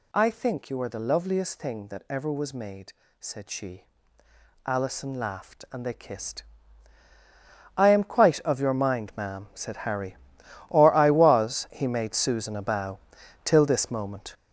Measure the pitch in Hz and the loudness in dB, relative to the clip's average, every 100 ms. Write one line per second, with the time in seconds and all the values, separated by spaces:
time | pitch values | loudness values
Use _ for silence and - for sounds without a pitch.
0 | _ 196 226 - 247 170 - 131 123 110 | _ 0 0 0 -4 -4 -8 -6 -6 -6
1 | 113 160 185 190 185 - 147 110 101 98 | -2 -2 0 -4 -4 -8 -8 -8 -10 -14
2 | _ 135 151 147 143 131 107 98 95 _ | _ -8 -6 -6 -6 -8 -10 -12 -18 _
3 | _ _ - 110 101 - 98 92 _ _ | _ _ -14 -14 -12 -12 -12 -14 _ _
4 | _ _ _ _ _ _ - 127 131 - | _ _ _ _ _ _ -4 -2 -2 -6
5 | 139 131 110 95 - _ - 127 123 117 | -8 -6 -6 -8 -16 _ -16 -10 -8 -10
6 | - 98 - - - - _ - _ _ | -14 -12 -12 -14 -20 -20 _ -20 _ _
7 | _ _ _ _ _ - - - 202 208 | _ _ _ _ _ -20 -12 2 6 6
8 | 202 - 202 - 165 131 135 131 135 127 | 2 6 6 4 -4 0 0 2 0 0
9 | 104 - 101 98 98 - - - - 104 | -6 -8 -8 -8 -14 -12 -12 -8 -6 -4
10 | 95 - - _ - - - 165 151 156 | -6 -12 -20 _ -20 -20 -2 6 6 8
11 | 147 147 165 120 110 - - - 131 120 | 4 8 8 6 2 -4 -10 -6 -4 -2
12 | 110 - - 117 110 104 101 104 98 95 | -4 -4 -2 -2 -4 -6 -4 -4 -4 -10
13 | _ - - _ - 156 147 123 - 113 | _ -20 -20 _ 2 4 4 2 -2 -6
14 | 101 101 - - _ | -8 -10 -16 -20 _